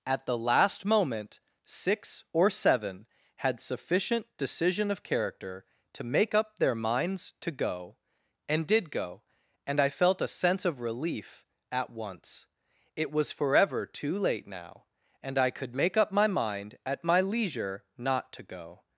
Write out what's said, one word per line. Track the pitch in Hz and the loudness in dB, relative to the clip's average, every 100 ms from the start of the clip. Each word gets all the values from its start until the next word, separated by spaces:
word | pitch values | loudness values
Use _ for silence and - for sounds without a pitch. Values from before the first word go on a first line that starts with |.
At | - 135 | -2 -2
the | - 120 | 0 -2
last | 117 127 190 - | 4 4 4 2
moment | 196 220 156 110 104 - _ _ | 2 4 4 -2 -6 -16 _ _
six | - - 175 214 - - - | -14 -4 -2 0 -2 -10 -2
or | 160 196 | 4 4
seven | - 180 127 104 92 107 _ _ - | 4 4 4 0 -8 -16 _ _ -4
had | 135 127 | -2 -2
sufficient | - - - 196 - 233 - - | -6 -6 0 0 2 -2 -4 -6
decision | 135 - 175 185 208 | -4 0 0 2 -2
of | 202 | -4
character | - 127 104 - 95 92 _ _ _ | -2 0 0 -4 -10 -10 _ _ _
to | - | -10
make | 123 143 214 | 0 2 2
up | 214 220 _ | 0 -2 _
their | 151 | 0
minds | 113 113 123 175 190 - _ | 2 0 0 0 -4 -8 _
to | - | -8
go, | 131 113 90 90 - _ _ _ _ - | -2 -4 -4 -10 -18 _ _ _ _ -2
and | 156 | -2
did | 156 220 165 | 2 0 0
go, | 123 90 92 _ _ _ _ - | -4 -4 -8 _ _ _ _ -2
and | 143 | 2
I | 139 | 2
felt | - 180 185 | 4 2 2
a | 127 | -2
sense | - 175 185 | 0 0 2
of | 180 135 | -2 -2
relief | 117 117 165 123 - - _ _ _ | -4 -2 -4 -4 -8 -20 _ _ _
at | 127 123 | -4 -4
once | 117 107 87 - - - _ _ _ _ | -6 -8 -8 -12 -14 -14 _ _ _ _
it | - 151 | -6 -2
was | 151 147 | 0 0
forever | - 139 143 185 127 | 0 4 6 4 0
too | 101 - 147 196 | -6 -4 -4 0
late | 185 110 98 | 0 -2 -6
now | 95 87 95 _ _ _ _ | -12 -12 -18 _ _ _ _
and | 135 135 | -4 0
I | 127 | 0
could | - 127 | -2 -6
make | 123 175 | -2 0
up | 220 208 | 2 2
my | 196 | 2
mind | 214 175 110 101 104 - | 2 2 -2 -4 -8 -10
at | 135 139 | -6 -4
my | 170 175 | 2 2
leisure | 196 233 202 123 98 98 _ - | 2 0 -2 -2 -4 -6 _ -8
not | 127 131 - | -2 -2 -4
to | - | -16
go. | 107 92 82 90 _ | -12 -12 -12 -16 _